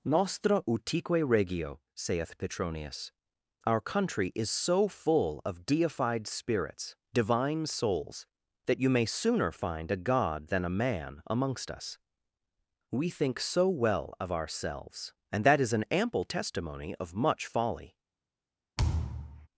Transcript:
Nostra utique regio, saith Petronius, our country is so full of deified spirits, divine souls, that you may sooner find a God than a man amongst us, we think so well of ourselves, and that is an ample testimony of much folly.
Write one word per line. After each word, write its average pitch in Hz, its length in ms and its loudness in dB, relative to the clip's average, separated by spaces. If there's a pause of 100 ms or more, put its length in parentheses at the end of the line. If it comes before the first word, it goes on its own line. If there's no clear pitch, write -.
Nostra 190 600 2
utique 160 600 0
regio, 90 560 2 (140)
saith - 460 -4
Petronius, 80 720 -6 (560)
our 113 140 2
country 170 520 -2
is 113 160 -2
so 190 380 2
full 107 580 0
of 87 200 -6
deified 131 600 0
spirits, - 680 -4 (180)
divine 127 540 2
souls, 95 580 -2 (420)
that 123 120 2
you 131 100 4
may 123 160 4
sooner 165 460 0
find 82 400 -4
a 101 60 2
God 90 500 0
than 92 160 0
a 90 140 0
man 80 500 -2
amongst 127 420 -2
us, - 300 -12 (920)
we 147 160 0
think 139 320 -2
so 185 280 2
well 110 520 0
of 90 100 -4
ourselves, - 840 -6 (200)
and 104 100 0
that 143 160 8
is 120 140 2
an 110 180 2
ample 175 320 0
testimony 78 800 -6
of 87 120 -6
much 123 320 0
folly. 82 520 -4 (1600)